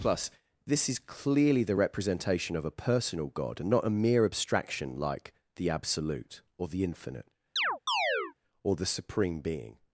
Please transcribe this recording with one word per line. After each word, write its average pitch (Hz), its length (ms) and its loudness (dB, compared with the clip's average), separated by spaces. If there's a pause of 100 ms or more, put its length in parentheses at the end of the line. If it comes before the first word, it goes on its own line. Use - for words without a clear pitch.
"Plus - 300 2 (340)
This 143 240 2
is 127 100 -2
clearly 143 640 4
the 101 120 2
representation 95 800 2
of 78 100 -2
a 78 60 0
personal 120 560 0
God 67 340 -6
and 87 80 -2
not 120 160 4
a 110 40 2
mere 113 360 4
abstraction 78 720 -2
like 71 360 -4 (220)
"The 87 140 -2
Absolute," 76 760 -4 (140)
or 90 100 -6
"The 90 160 -2
Infinite," 65 460 -6 (1300)
or 98 120 0
"The 92 100 -6
Supreme 90 540 -2
Being." 67 380 -8 (160)